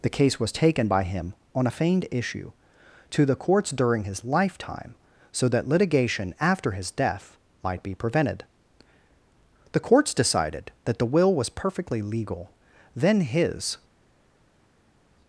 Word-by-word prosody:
The - - 0
case 135 -2 +2
was 115 -3 -1
taken 160 -8 +3
by 95 -1 +2
him 90 +1 -7 0.2
on 130 -2 +1
a - - +2
feigned 175 +8 +1
issue 120 -2 -5 0.6
to 150 - +4
the 135 -2 +2
courts 195 +6 +2
during 120 -5 +1
his 100 +2 -8
lifetime 170 +9 -2 0.4
so 125 - +1
that 120 0 0
litigation 130 - +2
after 185 - +1
his 95 -1 -6
death - - -3 0.2
might 90 -1 -5
be 95 -1 -8
prevented. 125 +7 -1 1.3
The - - +2
courts - - +5
decided - - +1
that 120 - -2
the 125 - +2
will 175 +10 +4
was - - 0
perfectly 185 - -4
legal. 105 -4 -7 0.4
Then 200 +5 +4
his 165 +2 -1
125 Hz, 140 wpm, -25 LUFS, 105-165 Hz, 1.3 s, courts